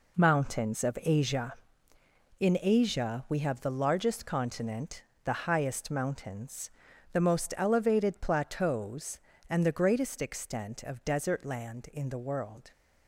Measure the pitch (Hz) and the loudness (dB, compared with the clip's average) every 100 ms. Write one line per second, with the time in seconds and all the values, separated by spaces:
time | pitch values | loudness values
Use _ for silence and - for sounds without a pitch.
0 | _ - 170 147 139 - 110 110 123 - | _ 4 6 6 2 -2 -2 0 -2 0
1 | 160 151 131 135 120 - _ _ _ _ | 2 2 2 -2 -4 -12 _ _ _ _
2 | _ _ _ - 190 180 185 226 226 143 | _ _ _ 0 2 4 4 4 4 0
3 | 117 120 - 151 147 127 139 131 139 175 | -2 -4 -2 -2 0 -2 -4 0 2 2
4 | 233 226 - 151 123 - 113 110 - - | 0 -2 -4 -2 -2 -4 -6 -4 -8 -12
5 | _ _ - 120 - 165 139 - - 143 | _ _ -4 -4 0 0 0 -4 -4 -2
6 | 131 139 104 98 120 - - _ - - | -2 -4 -8 -10 -10 -12 -14 _ -20 -20
7 | - 175 175 170 - - 196 226 226 220 | -4 2 4 2 0 -2 2 2 4 4
8 | 202 - - 156 147 - 180 120 101 127 | 2 -2 0 0 0 0 0 0 -4 -8
9 | - - _ _ - 170 165 156 185 240 | -10 -14 _ _ -2 2 2 4 4 4
10 | 262 - 135 - - 120 104 117 - 127 | 0 -4 -6 -6 -6 -6 -6 -8 -10 -6
11 | - 147 185 175 143 123 117 117 - 151 | -2 0 0 -2 -2 -6 -8 -12 -10 -6
12 | 135 123 127 139 107 113 - _ _ _ | -4 -4 -4 -4 -6 -10 -20 _ _ _